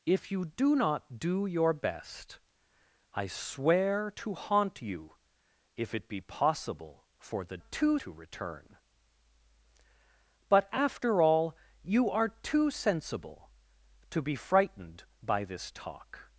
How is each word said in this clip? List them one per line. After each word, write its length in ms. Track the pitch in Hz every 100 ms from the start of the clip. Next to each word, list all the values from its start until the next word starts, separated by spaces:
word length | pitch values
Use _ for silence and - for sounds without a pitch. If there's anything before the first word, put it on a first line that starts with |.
If 260 | - 185 -
you 140 | 196
do 300 | 175 - 285
not 440 | 294 180 147 _ 120
do 260 | 170 190
your 280 | 202 170 165
best 680 | 151 98 80 - - - - _ _ _ _ _ _ _
I 140 | - 101
swear 800 | - - - 143 175 196 202 208 -
to 180 | 220 180
haunt 460 | - 208 202 -
you 320 | 110 87 78 _ _ _ _ _ _ -
if 200 | 113 113
it 120 | -
be 140 | 101
possible 840 | - - 147 151 - 78 80 71 _ _
for 260 | - 104
the 140 | 87 87
too 420 | - - 302 302
to 120 | -
return. 680 | 80 80 - 92 76 - - _ _ _ _ _ _ _ _ _ _ _ _ _ _ _ _ _
But 200 | 202 -
after 480 | 233 285 - 240 202
all, 360 | 160 160 165 - - _
you 260 | - 220 247
are 200 | 202 226
too 420 | - - 302 302
sensible 800 | - 220 170 - 107 80 76 - _ _ _ _ _ _
to 140 | 165
be 120 | 139
frightened 680 | 139 - 190 196 - 85 82 - _
by 220 | 113 104
this 260 | 98 90 -
'talk. 600 | - - 76 - - -